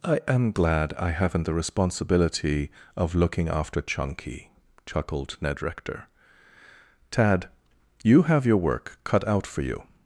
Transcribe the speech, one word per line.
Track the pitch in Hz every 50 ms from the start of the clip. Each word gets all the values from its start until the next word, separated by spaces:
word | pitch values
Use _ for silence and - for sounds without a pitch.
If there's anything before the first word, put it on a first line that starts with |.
| -
"I | 175 156 - -
am | - 131 123 123 113
glad | 104 - 85 80 80 78 78 76 -
I | - 87 87
haven't | 80 82 95 90 - 87 80
the | - 80
responsibility | 82 82 - _ 107 95 90 - - 90 - 92 87 85 80 - - - 76 73 73 71 - - - - _ _
of | - 90 82 85
looking | 87 87 85 - - 85 80
after | 80 78 73 - - -
Chunky," | - - - - 67 69 69 - - 67 - - - _ _ _ _ _ _ _ _
chuckled | - - 80 76 - 78 69 67 - - _
Ned | 80 71 71 -
Rector. | 71 - - - _ - - - - _ _ _ _ _ _ _ _ - _ - - - - - _ _ _ _ _ _
"Tad, | - - 113 104 98 90 - - _ _ _ _ _ _ _ _ _ _ -
you | 107 120 165 165
have | 156 165 147 131
your | 120 110
work | 98 85 76 60 - _ - - _ _
cut | - - 98 101
out | 110 104 98 -
for | - - -
you." | 69 64 57 - - _ _ _ _